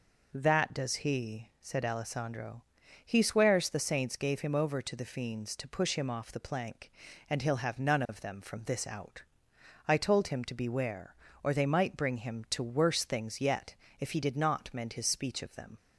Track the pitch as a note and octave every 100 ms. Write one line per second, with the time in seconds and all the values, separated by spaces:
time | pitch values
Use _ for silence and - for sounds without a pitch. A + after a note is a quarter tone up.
0 | _ _ _ C3+ D3 D#3 - - C3 -
1 | D3 C3+ A2+ A2 A2+ _ - C#3 A#2+ A2+
2 | A2+ B2 A#2 A#2 A2+ A#2 _ _ - -
3 | - A#3 A3 G#3+ G#3+ F#3+ - D3+ - C#3+
4 | B2+ - C#3 C#3 D3+ D3 D#3 C#3 - B2
5 | A#2+ - A#2+ A2 G#2+ - C3+ - F3+ -
6 | C3+ A#2 - A2+ - C3+ A2+ - - -
7 | - - - C#3+ C#3 C3 B2 A2+ C3+ D3
8 | B2 G#2+ G#2 G2 - A2 A2 B2 - G#2
9 | - - - _ _ _ - - - D#3
10 | - G3+ G3 C3+ A#2+ A#2+ A#2+ B2+ B2 G2
11 | - - - - C#3+ C#3+ C#3+ D#3+ F#3+ -
12 | C#3 B2 B2 A2+ A2 - A#2 B2 E3 -
13 | - A#2+ A2 - C#3 B2 - - - -
14 | C#3 E3 C#3 B2 D#3 C#3+ - B2+ A#2 A#2
15 | A2+ - C3+ - - - - A2 _